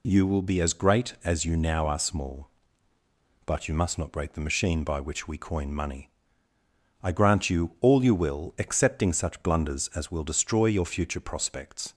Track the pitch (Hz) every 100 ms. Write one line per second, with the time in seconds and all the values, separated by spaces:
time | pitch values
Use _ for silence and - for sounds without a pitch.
0 | - 98 95 98 92 90 85 - 98 110
1 | 123 - 90 82 82 82 80 80 78 73
2 | - 80 67 67 67 _ _ _ _ _
3 | _ _ _ _ - 78 - 78 87 -
4 | 76 - 73 - 76 - 95 82 76 71
5 | 69 - - 76 - 80 71 73 73 67
6 | - _ _ _ _ _ _ _ _ _
7 | 92 87 101 101 - 87 85 - 123 135
8 | 127 92 80 71 85 - 104 - 131 -
9 | 101 82 87 - 90 82 73 69 - 87
10 | 80 82 76 80 - 110 110 101 85 -
11 | 82 - - 76 - 67 69 - -